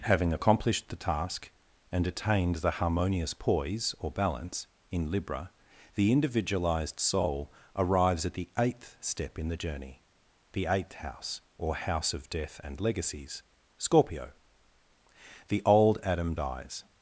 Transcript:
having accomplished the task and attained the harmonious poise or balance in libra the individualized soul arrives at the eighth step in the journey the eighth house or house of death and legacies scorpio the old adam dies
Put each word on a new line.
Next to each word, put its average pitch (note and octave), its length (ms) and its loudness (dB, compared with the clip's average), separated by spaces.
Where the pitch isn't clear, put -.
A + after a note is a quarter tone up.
having F2 320 4
accomplished G#2+ 560 2
the F#2 60 -6
task E2+ 560 -4
and F2+ 160 0
attained F2+ 500 0
the E2 140 2
harmonious F2 640 0
poise F#2 640 -2
or D#2 100 -4
balance E2 560 -4
in E2 220 -2
libra E2+ 400 -4
the G#2 160 4
individualized F#2+ 880 0
soul D2+ 540 -2
arrives F2+ 480 4
at F2+ 80 -2
the F2+ 160 -8
eighth B2 440 -2
step - 360 -6
in D#2+ 100 -4
the E2 100 -4
journey C2+ 440 -8
the F#2 120 -2
eighth F#2 280 0
house - 480 -12
or D#2+ 180 0
house - 380 -2
of C#2+ 160 -10
death D#2 340 -6
and C#2+ 160 -10
legacies F2+ 600 -4
scorpio D#2+ 560 2
the G#2 180 0
old G#2+ 360 8
adam E2+ 320 0
dies C2+ 520 -6